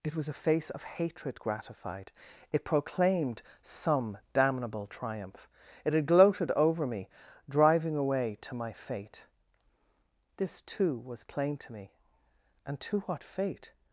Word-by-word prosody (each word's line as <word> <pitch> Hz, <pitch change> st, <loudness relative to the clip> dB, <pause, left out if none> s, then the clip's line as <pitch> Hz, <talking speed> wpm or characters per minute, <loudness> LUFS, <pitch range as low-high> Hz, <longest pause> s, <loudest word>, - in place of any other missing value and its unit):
It 155 Hz, 0 st, -4 dB
was 155 Hz, -2 st, -2 dB
a 150 Hz, -, -4 dB
face 155 Hz, +2 st, +1 dB
of -, -, -10 dB
hatred 170 Hz, -6 st, -6 dB
gratified, 95 Hz, -3 st, -7 dB, 0.4 s
it -, -, +1 dB
proclaimed 155 Hz, -, +1 dB, 0.2 s
some 120 Hz, -10 st, +1 dB
damnable 125 Hz, -6 st, +2 dB
triumph. 110 Hz, -4 st, -9 dB, 0.4 s
It 155 Hz, -, +1 dB
had 155 Hz, -2 st, +3 dB
gloated 185 Hz, +1 st, +8 dB
over 155 Hz, 0 st, +3 dB
me 105 Hz, -6 st, -6 dB, 0.4 s
driving 155 Hz, +2 st, +5 dB
away 135 Hz, -6 st, 0 dB
to -, -, -4 dB
my 115 Hz, -1 st, -5 dB
fate. 100 Hz, 0 st, -9 dB, 1.1 s
This 195 Hz, -2 st, -2 dB
too 175 Hz, -, 0 dB
was 120 Hz, -1 st, -8 dB
plain 145 Hz, 0 st, -3 dB
to 130 Hz, -, -9 dB
me. 100 Hz, -3 st, -13 dB, 0.7 s
And 140 Hz, 0 st, -7 dB
to 205 Hz, +7 st, 0 dB
what 180 Hz, -6 st, -6 dB
fate? 195 Hz, +1 st, -5 dB
140 Hz, 140 wpm, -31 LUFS, 115-165 Hz, 1.1 s, gloated